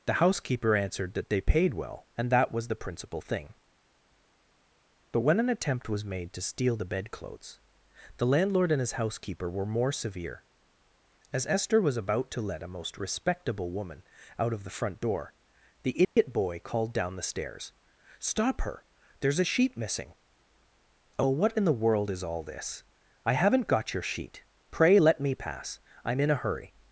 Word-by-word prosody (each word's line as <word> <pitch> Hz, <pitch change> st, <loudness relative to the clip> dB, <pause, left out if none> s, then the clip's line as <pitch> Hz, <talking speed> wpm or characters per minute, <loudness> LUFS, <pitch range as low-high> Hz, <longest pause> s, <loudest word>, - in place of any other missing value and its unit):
The -, -, +3 dB
housekeeper 125 Hz, -, +3 dB
answered 95 Hz, -2 st, -1 dB
that -, -, -4 dB
they 100 Hz, -2 st, +2 dB
paid 170 Hz, -, +3 dB
well, -, -, -8 dB
and 120 Hz, +1 st, -1 dB
that 125 Hz, +1 st, +5 dB
was 115 Hz, +1 st, -3 dB
the 110 Hz, -, -2 dB
principal 90 Hz, -3 st, -8 dB
thing. 75 Hz, -, -6 dB, 1.6 s
But 115 Hz, -, +2 dB
when 155 Hz, -, +5 dB
an 245 Hz, +2 st, +2 dB
attempt 135 Hz, -, -1 dB
was 105 Hz, 0 st, -2 dB
made 90 Hz, -3 st, -7 dB
to 90 Hz, -, -8 dB
steal 125 Hz, +4 st, 0 dB
the 100 Hz, -, -5 dB
bedclothes 95 Hz, +3 st, -8 dB, 0.6 s
the 120 Hz, -, 0 dB
landlord 180 Hz, +5 st, +4 dB
and 150 Hz, -, +4 dB
his 125 Hz, -3 st, -1 dB
housekeeper 105 Hz, -6 st, -4 dB
were 95 Hz, +2 st, -3 dB
more 120 Hz, +5 st, +1 dB
severe. 95 Hz, -10 st, -6 dB, 0.9 s
As 130 Hz, 0 st, 0 dB
Esther 215 Hz, +3 st, +4 dB
was 145 Hz, -8 st, +2 dB
about 115 Hz, +5 st, -1 dB
to 125 Hz, -, -4 dB
let 100 Hz, -6 st, -5 dB
a -, -, -9 dB
most 90 Hz, -2 st, -8 dB
respectable 100 Hz, -, -2 dB
woman 90 Hz, -7 st, -8 dB, 0.3 s
out 115 Hz, 0 st, +1 dB
of 100 Hz, -3 st, -7 dB
the 90 Hz, -, -10 dB
front -, -, -5 dB
door, -, -, -2 dB, 0.5 s
the 130 Hz, +7 st, 0 dB
idiot 185 Hz, -, +4 dB
boy 85 Hz, -5 st, -1 dB
called 115 Hz, 0 st, -3 dB
down 90 Hz, +1 st, -2 dB
the -, -, -2 dB
stairs, -, -, -7 dB, 0.4 s
"Stop 245 Hz, +5 st, 0 dB
her! -, -, -8 dB, 0.3 s
There's 140 Hz, +3 st, +2 dB
a 185 Hz, -, +5 dB
sheet 250 Hz, +8 st, +2 dB
missing." 110 Hz, -4 st, -4 dB, 1.0 s
"Oh, 135 Hz, -, +3 dB
what 205 Hz, +12 st, +2 dB
in 205 Hz, -, +4 dB
the 155 Hz, -5 st, +5 dB
world 110 Hz, -2 st, +2 dB
is 95 Hz, -1 st, -4 dB
all 85 Hz, -1 st, -4 dB
this? -, -, -8 dB, 0.4 s
I -, -, +4 dB
haven't 205 Hz, -, +4 dB
got 110 Hz, -, +2 dB
your -, -, -3 dB
sheet. -, -, -6 dB, 0.3 s
Pray 175 Hz, +5 st, +8 dB
let 160 Hz, -6 st, +7 dB
me 140 Hz, -1 st, +1 dB
pass; -, -, -7 dB, 0.3 s
I'm 120 Hz, +4 st, 0 dB
in 145 Hz, +1 st, +3 dB
a 145 Hz, -4 st, +3 dB
hurry." -, -, -4 dB
120 Hz, 180 wpm, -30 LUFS, 100-155 Hz, 1.6 s, Pray